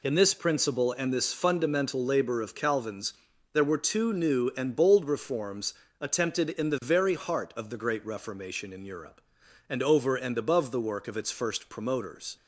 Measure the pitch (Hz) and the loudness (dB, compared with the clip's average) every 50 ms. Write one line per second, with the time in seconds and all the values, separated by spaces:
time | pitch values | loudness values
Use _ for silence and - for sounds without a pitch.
0 | - 135 143 170 196 - - - - 170 156 143 - 147 123 123 123 123 123 131 | 0 2 4 6 4 4 4 0 0 0 2 2 0 0 2 2 2 0 0 -2
1 | 135 131 127 127 - - - - - 180 180 170 160 151 147 143 139 131 - 131 | -2 0 0 0 0 -2 -2 0 2 2 2 2 0 0 0 0 -2 -2 -2 -2
2 | 123 127 139 139 131 120 123 117 110 101 - - 143 151 143 135 117 110 101 98 | 0 2 2 2 2 2 0 -2 -2 -4 -6 -4 -2 0 0 0 -2 -6 -8 -6
3 | - - - _ _ _ _ _ _ _ _ 151 147 143 156 147 - - - 214 | -8 -8 -8 _ _ _ _ _ _ _ _ 2 4 4 2 0 0 0 0 0
4 | 226 233 214 180 165 156 139 123 120 131 - 131 131 131 117 135 160 190 202 208 | 0 0 0 0 2 2 2 2 2 0 0 -2 -4 -2 2 4 6 8 8 6
5 | 160 139 147 - - - 131 110 104 101 98 101 101 - - - - _ _ _ | 6 0 -4 -4 -2 -6 -6 -6 -4 -6 -8 -6 -6 -6 -8 -8 -20 _ _ _
6 | 147 139 - - 170 170 - 175 165 151 - - 151 156 147 131 120 123 165 180 | -4 -2 0 0 0 0 2 0 -2 -2 -2 -2 0 0 0 -2 2 2 2 4
7 | 190 190 180 - - - 170 131 98 - - 117 113 107 120 107 110 117 113 107 | 4 2 0 -2 -2 -2 -2 -2 -4 -6 -8 -10 -8 -8 -8 -4 -2 -2 -2 -2
8 | - 107 107 101 - 113 101 95 95 92 90 - - 95 95 95 98 98 92 87 | -4 -6 -8 -6 -8 -8 -10 -8 -8 -8 -8 -8 -8 -8 -12 -12 -12 -10 -12 -12
9 | 78 - - - _ _ _ _ _ - - - _ _ 139 123 131 143 156 147 | -12 -16 -20 -20 _ _ _ _ _ -20 -20 -20 _ _ -4 0 4 4 4 4
10 | 123 135 131 127 131 127 120 117 107 127 170 180 151 120 117 123 113 110 104 101 | 4 2 0 0 -2 -2 -4 -2 0 2 2 2 2 0 -4 -2 -2 -2 -4 -4
11 | - - 101 110 104 - - - 123 110 101 - - _ - 113 107 123 131 127 | -6 -6 -6 -4 -4 -4 -4 -4 -4 -4 -4 -6 -10 _ -12 -6 -4 -4 -4 -4
12 | 104 85 - - - - - _ _ | -4 -8 -12 -12 -12 -12 -12 _ _